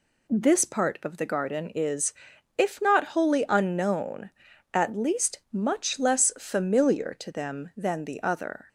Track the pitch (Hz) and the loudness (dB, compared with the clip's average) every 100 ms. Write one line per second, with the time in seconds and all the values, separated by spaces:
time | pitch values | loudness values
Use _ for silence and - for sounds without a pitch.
0 | _ _ _ 220 247 359 - - 170 - | _ _ _ 2 4 4 2 0 0 -2
1 | 156 170 156 147 139 147 165 - 151 143 | -10 -6 -2 -2 -2 -4 -4 -2 -2 0
2 | - - - - _ - 392 - 415 403 | -4 -6 -20 -20 _ 0 0 2 4 4
3 | 392 330 320 285 - 202 190 175 196 175 | 4 0 2 2 2 2 2 0 0 0
4 | - 50 - _ - - _ 185 180 208 | -4 -10 -14 _ -20 -20 _ 0 2 0
5 | 254 453 - - _ 202 220 415 - - | -2 0 -2 -4 _ -2 -2 -2 -4 0
6 | 254 254 - - - 202 185 226 285 208 | 0 2 0 0 -4 -2 2 4 4 2
7 | - - - 160 143 139 160 - 185 165 | -2 -8 -10 -6 -6 -8 -12 -6 -4 -4
8 | 147 131 - 175 - - - | -6 -4 -2 -2 -6 -12 -16